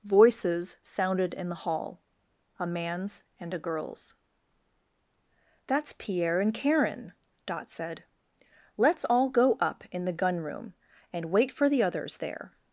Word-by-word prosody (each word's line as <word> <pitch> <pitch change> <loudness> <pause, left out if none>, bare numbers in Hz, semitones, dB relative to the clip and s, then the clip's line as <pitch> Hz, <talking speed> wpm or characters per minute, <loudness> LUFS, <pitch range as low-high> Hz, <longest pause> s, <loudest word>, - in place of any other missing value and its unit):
Voices 200 -4 +5
sounded 185 -2 +1
in 180 -2 -6
the 170 -1 -7
hall; 165 -2 -4 0.6
a 180 - -3
man's 175 +3 -2 0.2
and 175 0 -9
a 180 - -3
girl's. 160 -1 -6 1.5
"That's 285 +2 +1
Pierre 175 -3 -1
and 215 +3 +1
Karen," 295 +5 +1 0.3
Dot - - -6
said. - - -5 0.7
"Let's 300 +9 +4
all 250 +2 +4
go 255 0 +4
up - - -1
in 180 0 -5
the 180 -2 -3
gunroom, 180 +3 -3 0.4
and 165 -1 -6
wait 230 +7 +4
for 285 +2 +3
the 275 -5 +3
others - - -2
there." - - -8
185 Hz, 135 wpm, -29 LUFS, 175-240 Hz, 1.5 s, Voices